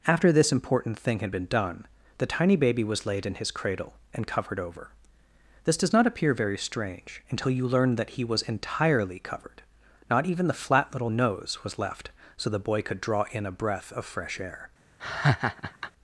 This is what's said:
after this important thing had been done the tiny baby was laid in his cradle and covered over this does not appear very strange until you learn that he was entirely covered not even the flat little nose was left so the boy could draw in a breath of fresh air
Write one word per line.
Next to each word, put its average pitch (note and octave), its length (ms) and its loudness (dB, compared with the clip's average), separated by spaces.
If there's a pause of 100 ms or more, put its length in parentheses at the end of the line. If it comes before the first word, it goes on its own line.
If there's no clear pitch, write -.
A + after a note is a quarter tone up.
after E3 240 6
this D3+ 200 6
important B2 460 0
thing A2+ 220 0
had G2 120 -4
been F#2 140 -4
done F#2+ 400 -2 (340)
the B2+ 80 0
tiny F#3 300 4
baby A#2+ 280 2
was G#2 200 -2
laid G2+ 220 -4
in G2 80 -4
his - 160 -6
cradle - 420 -4 (220)
and - 120 -4
covered - 320 -4
over F2 340 -10 (760)
this D#3+ 100 4
does - 160 2
not A3+ 140 6
appear E3+ 260 2
very G#2+ 240 2
strange - 760 -8
until C3+ 200 -2
you B2+ 180 0
learn B2+ 280 4
that A2 160 -4
he B2 120 -4
was A2+ 160 0
entirely A2 800 0
covered - 440 -12 (480)
not B2 140 4
even F3+ 240 0
the D3 60 0
flat - 400 2
little B2 160 -2
nose A2+ 580 0
was G#2 140 -8
left - 320 -6 (260)
so - 140 -4
the G#2 80 -2
boy G#2+ 240 0
could G2+ 180 -6
draw G#2+ 300 0
in G#2 160 -4
a F#2+ 40 -6
breath G2 420 -4
of A2 120 -6
fresh - 340 -8
air F#2 300 -10 (1300)